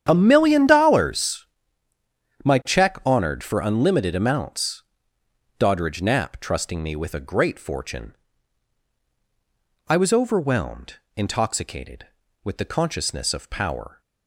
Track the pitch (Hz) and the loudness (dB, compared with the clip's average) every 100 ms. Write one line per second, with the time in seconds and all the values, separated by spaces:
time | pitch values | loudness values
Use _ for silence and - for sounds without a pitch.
0 | - 175 208 294 320 302 277 302 311 165 | 4 4 6 6 6 4 6 6 6 4
1 | 73 - - - _ _ _ _ _ _ | 2 -4 -6 -8 _ _ _ _ _ _
2 | _ _ _ _ - 135 - - 190 - | _ _ _ _ 2 2 2 2 2 0
3 | 131 127 82 65 - 104 101 110 156 175 | 0 2 0 -4 -4 -4 0 0 2 2
4 | 92 90 113 139 71 - - - _ _ | 0 0 0 -2 -6 -8 -8 -10 _ _
5 | _ _ _ _ _ _ 104 92 82 - | _ _ _ _ _ _ 0 0 -4 -4
6 | 95 135 78 - - 87 - 85 78 76 | -2 -2 -4 -12 -6 -4 -4 -8 -6 -6
7 | 80 76 69 95 165 - - 69 - 62 | -8 -8 -4 -2 -2 -4 -10 -10 -10 -12
8 | 55 _ _ _ _ _ _ _ _ _ | -14 _ _ _ _ _ _ _ _ _
9 | _ _ _ _ _ _ _ _ - 165 | _ _ _ _ _ _ _ _ -2 0
10 | 190 233 247 208 139 123 64 57 - - | 4 2 2 -2 0 -2 -2 -10 -18 -20
11 | _ - 101 - 110 - - 76 - 64 | _ -6 -4 -2 -2 -4 -8 -12 -14 -20
12 | - _ _ _ 101 - 101 - 165 - | -20 _ _ _ -10 -8 -6 -2 -2 -4
13 | - 69 - - - - 90 64 - _ | -8 -6 -6 -8 -10 -6 -6 -6 -12 _
14 | _ _ | _ _